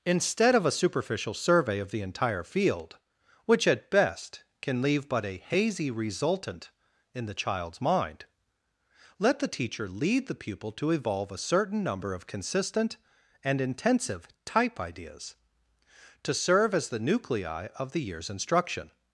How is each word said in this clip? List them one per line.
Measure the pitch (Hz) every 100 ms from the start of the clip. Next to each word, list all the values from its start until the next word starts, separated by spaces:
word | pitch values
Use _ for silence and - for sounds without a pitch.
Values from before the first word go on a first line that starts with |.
Instead | - 180 - - 233
of | 247
a | 160
superficial | - 180 139 - 110 -
survey | 101 - 175 123 101
of | 95
the | 113
entire | 92 - 123 95
field, | 85 190 190 85 80 - _ _ _ _
which | - 226 190
at | - _
best | 196 151 87 - - _ _
can | - 123
leave | 139 147 -
but | 123
a | 104 92
hazy | - 180 220 185 147
resultant | 113 110 95 147 190 117 85 - _ _ _ _
in | 131 110
the |
child's | 98 - 95 85 -
mind, | 131 180 85 76 - _ _ _ _ _ _ _ - _
let | 214 285
the | 269
teacher | - 117 - 101
lead | 95 160 254 269
the | 151
pupil | - 92 110
to | - 151
evolve | 165 123 98 98
a | 95
certain | - 175 208 214
number | 170 95 101
of | 92 -
consistent | 101 - 190 185 220 226 - _ _ _ _
and | 135 135
intensive | 131 123 220 247 - 95 - _ -
"type | 220 240 -
ideas" | 87 87 80 73 - - _ _ _ _ _ - - _
to | -
serve | 139 - 190 220
as | 180 -
the | 113
nuclei | 117 233 - 117 85 80 101 -
of | 131
the | 175
year's | 110 82 85
instruction. | 98 - 170 175 - 71 _ _